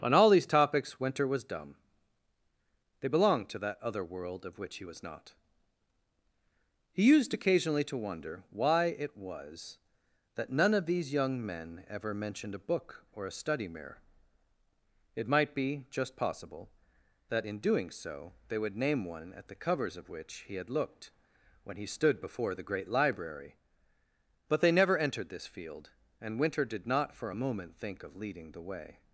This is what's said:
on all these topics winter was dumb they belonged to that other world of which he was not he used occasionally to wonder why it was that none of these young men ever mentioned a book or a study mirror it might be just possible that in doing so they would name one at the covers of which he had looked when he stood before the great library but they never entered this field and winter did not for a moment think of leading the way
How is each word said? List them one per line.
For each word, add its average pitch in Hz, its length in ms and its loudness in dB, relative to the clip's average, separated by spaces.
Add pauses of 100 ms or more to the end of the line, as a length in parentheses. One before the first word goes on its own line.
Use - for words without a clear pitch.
on 123 140 4
all 208 160 10
these 185 160 8
topics 147 520 4
winter 131 280 0
was 131 160 0
dumb 73 320 -10 (1300)
they 135 60 -4
belonged 156 420 4
to - 100 -8
that 101 240 -4
other 110 200 -2
world 90 440 -6
of 87 100 -10
which 98 200 -8
he 98 80 -10
was 85 200 -12
not 80 320 -14 (1600)
he 185 100 2
used 269 300 8
occasionally 165 520 4
to 143 120 -4
wonder 87 520 -6
why 156 380 4
it 147 300 -4
was 82 600 -12 (560)
that 117 160 -4
none 170 220 4
of 185 140 2
these 170 260 -2
young 131 320 0
men 85 440 -8
ever 104 260 -4
mentioned 104 400 -6
a 95 40 -8
book - 520 -4
or 101 160 -8
a 92 40 -6
study 135 360 -4
mirror 80 340 -12 (1160)
it 113 100 -4
might 147 260 4
be 139 380 -2
just 131 240 -4
possible 82 540 -4 (580)
that 113 180 -2
in 104 160 -8
doing 123 320 2
so 78 420 -10 (160)
they 110 100 -2
would 104 180 -2
name 135 260 0
one 85 300 -8
at 98 160 -16
the 101 60 -12
covers 139 420 -2
of 87 140 -14
which - 360 -12
he 101 100 -8
had 90 120 -8
looked - 420 -6 (520)
when 101 140 -10
he 101 100 -8
stood 147 340 2
before 98 340 -4
the 90 80 -10
great 95 240 -4
library 92 720 -2 (880)
but 151 140 2
they 170 100 8
never 180 280 6
entered 127 320 -2
this - 160 -10
field 78 460 -12 (280)
and 110 180 -6
winter 147 280 2
did 107 180 -6
not 131 300 0
for 110 160 -6
a 92 40 -6
moment 104 440 -4
think 101 260 -8
of 80 140 -14
leading 87 340 -10
the 85 100 -12
way 85 380 -10 (160)